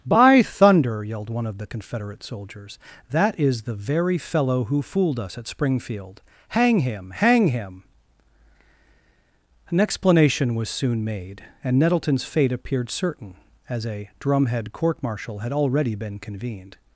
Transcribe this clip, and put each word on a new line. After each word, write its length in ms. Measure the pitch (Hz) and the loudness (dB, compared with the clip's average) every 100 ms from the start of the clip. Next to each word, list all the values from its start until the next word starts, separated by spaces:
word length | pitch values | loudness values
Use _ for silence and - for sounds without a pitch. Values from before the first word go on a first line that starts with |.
"By 360 | 127 220 254 269 | 4 6 8 8
thunder!" 640 | - - 202 185 127 110 | 4 6 6 8 4 -4
yelled 260 | 104 110 107 | -6 -8 -6
one 160 | 117 | -6
of 140 | 113 101 | -6 -6
the 80 | 107 | -10
Confederate 560 | 113 - 117 104 101 | -10 -8 -8 -8 -12
soldiers, 560 | - 107 98 104 101 - - - _ | -12 -12 -12 -16 -18 -20 -20 -20 _
"that 280 | 147 208 185 | 0 0 2
is 240 | 139 120 | 0 0
the 120 | 113 | -6
very 420 | 104 101 156 180 180 | -8 -2 -2 0 -2
fellow 460 | - 160 131 127 | -2 -2 0 0
who 180 | 110 143 | 0 -4
fooled 380 | - 196 180 120 | -2 -2 0 -2
us 180 | 95 - | -8 -10
at 100 | 113 | -14
Springfield. 760 | - 139 131 - 104 92 98 _ _ _ | -4 0 0 -2 -10 -10 -20 _ _ _
Hang 300 | 220 247 220 | 0 2 2
him! 320 | 127 104 92 | 0 -4 -12
Hang 380 | 92 220 247 190 | 0 2 4 4
him!" 340 | 120 95 92 _ _ _ _ _ _ _ _ _ _ _ _ _ _ _ _ _ _ - | 0 -6 -14 _ _ _ _ _ _ _ _ _ _ _ _ _ _ _ _ _ _ -2
An 100 | 170 | 0
explanation 760 | 208 - 190 170 151 - 127 | 0 2 4 6 6 2 -2
was 160 | 113 113 | -2 -4
soon 320 | - 131 117 | -4 -2 0
made, 400 | 110 107 90 98 - _ | -2 -6 -10 -16 -20 _
and 140 | 135 127 | 0 2
Nettleton's 460 | 160 170 - 135 | 4 2 0 -2
fate 280 | - 160 131 | 0 0 2
appeared 380 | 123 - 131 120 | 0 -4 -4 -4
certain, 460 | - 180 - 101 - _ _ - | -4 -6 -6 -16 -18 _ _ -8
as 160 | 120 | -6
a 240 | 113 104 101 _ | -6 -8 -12 _
"drumhead" 520 | 139 139 131 117 110 | 0 2 2 -2 -6
court 320 | - 165 160 | -2 -2 -2
martial 360 | 123 104 - 104 | -6 -6 -8 -8
had 140 | 120 | -4
already 400 | 143 139 139 135 | -2 0 0 0
been 240 | 104 107 101 | -4 -8 -10
convened. 600 | - 101 120 101 92 - _ | -10 -8 -8 -10 -14 -20 _